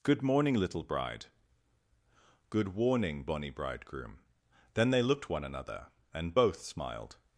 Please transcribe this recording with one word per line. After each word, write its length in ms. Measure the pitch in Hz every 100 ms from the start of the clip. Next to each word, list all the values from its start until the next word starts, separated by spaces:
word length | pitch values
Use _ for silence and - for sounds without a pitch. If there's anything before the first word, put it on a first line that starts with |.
"Good 200 | - 143
morning, 320 | 135 139 147
little 260 | 120 90 85
bride." 460 | 76 71 62 58 - _ _ _ _ _ _ _ _ _ _ _ _
"Good 200 | 107 98
warning, 540 | 92 123 127 92 73
bonny 280 | 67 78 71
bridegroom." 680 | - 67 60 - 67 58 53 _ _ _ _ _
Then 160 | - 120
they 140 | 127
looked 260 | 120 147 -
one 140 | 78
another, 440 | 69 67 62 50 - _ _
and 240 | 82 85
both 280 | 85 117 -
smiled. 560 | - - 65 57 55 - _